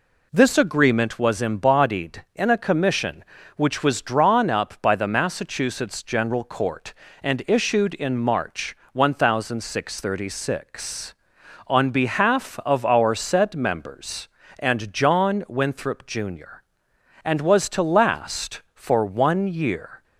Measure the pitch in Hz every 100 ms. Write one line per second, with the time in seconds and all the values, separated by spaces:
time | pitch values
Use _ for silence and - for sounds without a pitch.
0 | _ _ _ 160 262 - 185 147 139 113
1 | 113 - 117 104 117 107 131 135 135 98
2 | 82 - _ - 214 233 - 160 190 -
3 | 101 - - - - - 147 - 147 123
4 | - 127 165 233 208 107 104 - 113 104
5 | 104 113 175 - 190 - 127 - 113 -
6 | - 117 113 120 117 - 98 78 - -
7 | - - 139 127 - 220 - 214 202 175
8 | 139 123 120 107 80 - - - _ 123
9 | 139 135 123 113 107 117 - 104 - -
10 | 104 95 98 - - 85 - - - -
11 | - _ _ _ - - - 131 135 127
12 | 123 - 208 262 - - - 135 117 120
13 | 113 113 - 180 202 156 117 82 73 67
14 | - - - _ - - 135 117 107 -
15 | 139 180 196 202 - 123 139 135 139 -
16 | - 113 101 82 - - _ _ _ _
17 | _ - - 156 156 196 - - 165 180
18 | 226 76 - - - - _ _ - 117
19 | 104 101 139 180 196 165 139 87 - -
20 | _